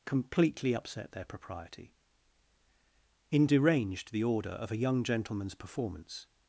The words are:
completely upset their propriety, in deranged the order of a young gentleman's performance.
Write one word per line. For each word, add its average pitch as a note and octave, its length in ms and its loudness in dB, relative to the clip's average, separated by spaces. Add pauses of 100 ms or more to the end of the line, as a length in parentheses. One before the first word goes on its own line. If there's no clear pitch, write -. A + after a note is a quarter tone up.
completely C3+ 680 0
upset - 380 -8
their F#2 120 -8
propriety, E2+ 680 -12 (1400)
in D3 160 8
deranged C#3 640 4
the A2 120 0
order A2 260 0
of G#2+ 220 -6
a A2 60 -4
young B2+ 260 0
gentleman's G#2+ 500 -2
performance. F2+ 720 -8 (220)